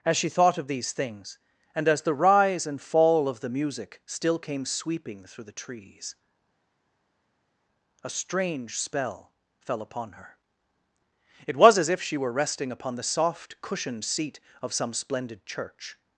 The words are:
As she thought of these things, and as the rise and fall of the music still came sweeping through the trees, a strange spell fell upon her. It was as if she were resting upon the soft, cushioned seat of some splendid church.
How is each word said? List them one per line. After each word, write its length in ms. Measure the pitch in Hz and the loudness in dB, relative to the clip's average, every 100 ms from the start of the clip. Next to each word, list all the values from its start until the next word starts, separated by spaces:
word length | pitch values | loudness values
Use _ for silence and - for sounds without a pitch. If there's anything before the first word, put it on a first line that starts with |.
As 120 | 165 160 | 2 0
she 120 | 170 | 0
thought 280 | - 180 170 | 4 4 4
of 100 | 135 | -4
these 260 | 135 117 | -6 -4
things, 440 | - 131 104 95 - _ _ _ | -4 -6 -6 -16 -20 _ _ _
and 120 | 165 156 | 0 2
as 140 | 147 | 4
the 120 | 170 | 2
rise 520 | 139 180 202 196 180 | 4 6 8 6 2
and 160 | 151 139 | -4 -8
fall 480 | - 160 165 165 135 | 2 6 6 6 2
of 100 | 120 | -2
the 100 | 127 | -6
music 520 | 131 147 123 98 - | -2 -4 -4 -12 -16
still 340 | - - 170 165 | -14 -4 -2 -2
came 260 | 156 139 | -4 -6
sweeping 600 | 131 - 160 165 135 98 | -6 -6 -4 -6 -8 -14
through 180 | 95 - | -16 -16
the 80 | 107 | -16
trees, 640 | - - 120 98 90 - - _ _ _ _ _ _ _ _ _ _ _ _ _ _ _ _ _ _ | -14 -14 -14 -16 -16 -16 -16 _ _ _ _ _ _ _ _ _ _ _ _ _ _ _ _ _ _
a 60 | 127 | -10
strange 680 | - - 180 185 147 113 - | -8 -4 -2 -2 -4 -8 -8
spell 540 | - 143 123 92 - _ _ _ | -4 -4 -4 -6 -16 _ _ _
fell 220 | - 117 | -6 -6
upon 320 | 107 120 113 | -6 -10 -10
her. 240 | 98 - - _ _ _ _ _ _ _ _ _ - - | -14 -20 -20 _ _ _ _ _ _ _ _ _ -12 -8
It 100 | 135 | 8
was 220 | 214 196 | 10 10
as 100 | 151 | 2
if 140 | 180 | 0
she 160 | - 147 | -2 -4
were 140 | 131 | -2
resting 400 | 120 147 - 135 | -2 -2 -4 -6
upon 240 | 117 131 123 | -6 -8 -6
the 80 | |
soft, 580 | 113 - 165 160 - - | -4 0 0 0 -16 -16
cushioned 420 | - 196 139 113 | -8 -6 -6 -6
seat 360 | - - 156 - _ - | -4 -4 -4 -8 _ -10
of 120 | 123 | -6
some 200 | - 123 | -2 -2
splendid 520 | 110 - 131 123 107 - | -4 -4 -4 -4 -12 -10
church. 520 | - - _ - - _ | -8 -10 _ -18 -18 _